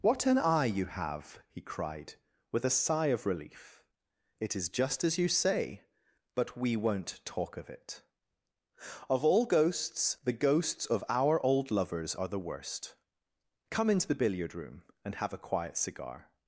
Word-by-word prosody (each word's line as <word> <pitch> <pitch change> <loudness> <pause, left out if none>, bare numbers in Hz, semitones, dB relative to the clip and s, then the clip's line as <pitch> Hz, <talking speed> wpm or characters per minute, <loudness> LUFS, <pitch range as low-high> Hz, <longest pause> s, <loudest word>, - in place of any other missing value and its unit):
"What 245 +5 +3
an 260 0 +6
eye 165 - +4
you 100 -5 -1
have!" 75 -4 -8
he - - -13
cried, 75 -1 -8 0.4
with 115 +2 -1
a 130 0 +4
sigh 155 -3 +3
of 110 -4 -3
relief. 85 -6 -7 0.5
'It 110 -1 -3
is 90 -4 -1
just 130 +7 0
as 170 +1 +2
you 175 - +4
say. - - +2 0.5
But 125 0 -2
we 120 -1 0
won't 105 -5 -2
talk - - -5
of - - -12
it. - - -12 1.1
Of 130 +1 +2
all 220 +10 +6
ghosts 160 -5 +2
the 125 -1 0
ghosts 145 +7 +2
of 115 -4 0
our 145 +6 +3
old 135 +1 +3
lovers 85 -6 -1
are 95 0 -4
the 100 - -4
worst. 85 - -7 0.8
Come 225 0 +1
into 190 -4 +3
the 145 - +1
billiard 90 - -1
room - - -12 0.2
and - - -7
have - - -4
a - - -10
quiet - - -4
cigar. 60 0 -4
125 Hz, 170 wpm, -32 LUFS, 95-155 Hz, 1.1 s, an